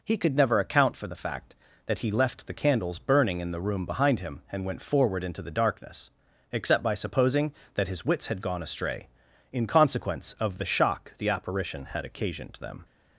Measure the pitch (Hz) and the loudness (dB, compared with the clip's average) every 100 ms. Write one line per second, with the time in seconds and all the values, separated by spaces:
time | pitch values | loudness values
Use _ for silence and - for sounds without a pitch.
0 | - 220 165 135 131 110 95 147 135 - | -2 0 2 4 4 4 4 4 4 0
1 | 98 87 82 69 - - _ _ - 107 | -10 -8 -8 -8 -12 -20 _ _ -4 -2
2 | 113 107 127 - - 98 147 123 90 87 | 0 2 0 -2 -12 0 2 2 0 -4
3 | - 143 113 87 87 85 98 98 90 87 | 2 4 4 0 -2 -2 -2 -2 -2 0
4 | 143 123 87 69 _ 98 95 90 - 143 | 2 2 -2 -10 _ -6 -4 -6 0 2
5 | 123 92 87 85 82 80 113 - - - | 4 2 -4 -6 -6 0 0 0 -12 -14
6 | - _ _ _ _ 120 - 151 113 104 | -14 _ _ _ _ -4 0 2 2 -2
7 | - - 127 139 147 - - - 95 90 | -2 2 2 2 -2 -6 -8 -4 -2 -2
8 | 131 165 - 101 95 90 80 - 80 62 | -2 -2 -2 -4 -4 -4 -6 -4 -4 -6
9 | - _ _ _ _ 127 110 160 151 - | -10 _ _ _ _ -4 4 6 6 4
10 | - 78 - - 110 90 92 - 139 - | -2 -4 -4 -2 -2 -2 -2 2 2 2
11 | - - 101 98 - 95 95 71 67 80 | -8 -2 0 0 -2 -4 -4 -6 -6 -8
12 | 73 - 101 82 - - 53 67 - _ | -8 -4 -4 -4 -10 -10 -10 -12 -16 _
13 | _ | _